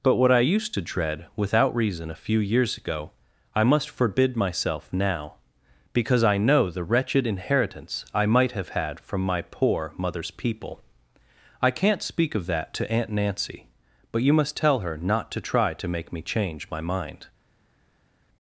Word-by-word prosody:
But 130 -2 +5
what 125 0 +5
I 125 - +7
used 185 - +2
to 100 - -1
dread 80 -3 -3
without 110 +3 +3
reason 90 -8 -1
a 80 0 -12
few 110 0 +2
years 115 +3 +1
ago, 75 -1 -6 0.4
I 110 - +3
must 150 +4 +4
forbid 125 +2 +1
myself 95 -6 -1
now, 90 -6 -1 0.6
because 120 0 +2
I 105 -2 +5
know 115 -2 +4
the 90 0 -5
wretched 125 +3 +2
inheritance 95 -4 -1
I 105 0 +2
might 125 +3 +4
have 95 -4 -5
had - - -3
from 95 - -5
my 90 -2 0
poor 80 -1 -1
mother's 90 -2 -4
people. 115 -2 -6 0.8
I 125 0 +5
can't 190 +7 +2
speak 165 -3 -1
of 100 -6 -2
that 80 -3 -3
to - - -3
Aunt 115 0 0
Nancy, 105 -1 -3 0.5
but 115 +2 +1
you 140 - +6
must 150 -1 +3
tell 150 -5 +3
her 85 -4 -4
not 105 +8 -1
to - - -4
try - - +1
to - - -7
make 85 0 -5
me 80 - -5
change 85 -4 -3
my 80 - -4
mind." 85 -1 -5
105 Hz, 175 wpm, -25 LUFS, 90-125 Hz, 0.8 s, I